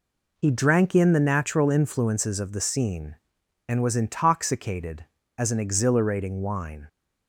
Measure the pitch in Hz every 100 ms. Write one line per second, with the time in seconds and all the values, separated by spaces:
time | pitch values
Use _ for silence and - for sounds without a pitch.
0 | _ _ _ _ 156 120 139 165 185 185
1 | 175 160 143 143 143 160 143 143 147 -
2 | 117 107 110 98 98 101 - 139 117 85
3 | 76 73 _ _ _ _ - 120 123 117
4 | 110 - 165 165 - 127 - 90 82 80
5 | - _ _ - 117 113 101 95 123 120
6 | 107 101 95 95 98 101 80 76 73 _
7 | _ _